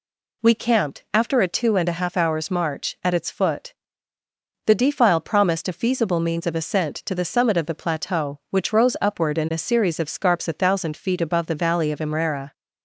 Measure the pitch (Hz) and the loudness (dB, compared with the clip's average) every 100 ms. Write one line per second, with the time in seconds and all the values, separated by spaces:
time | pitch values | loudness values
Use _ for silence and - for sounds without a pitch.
0 | _ _ _ _ 226 233 - 226 147 - | _ _ _ _ 2 2 2 2 0 -6
1 | _ 208 233 262 185 - 233 202 170 165 | _ -2 2 2 0 0 0 2 0 -2
2 | 180 190 165 156 156 180 165 143 - - | -4 0 0 0 -2 -2 -2 -4 -8 -4
3 | 185 175 - - 185 143 - _ _ _ | -2 -2 -4 -2 -2 -2 -10 _ _ _
4 | _ _ _ _ _ _ - 202 262 - | _ _ _ _ _ _ 2 4 2 4
5 | 233 165 - 208 190 165 - - 226 262 | 4 4 2 2 2 0 -4 -2 -2 0
6 | 208 170 165 165 165 160 - 196 160 - | 0 0 0 -2 -2 -4 -2 -2 -2 -6
7 | - 180 175 240 247 180 156 160 180 160 | -6 -4 0 0 2 0 -2 -6 -4 -4
8 | - 175 147 147 _ 190 - 214 247 - | -2 -2 -2 -6 _ -4 0 2 2 2
9 | 208 - 156 151 160 160 - 233 196 160 | -2 0 -2 0 -2 -4 0 0 2 0
10 | 160 - 185 175 - 156 185 196 160 151 | -6 -2 0 0 -2 0 0 0 -4 -4
11 | - 180 160 170 165 156 170 170 151 147 | -4 -2 0 -2 -2 -2 0 0 0 -2
12 | 151 156 165 143 139 _ _ _ | -4 -2 -2 -4 -8 _ _ _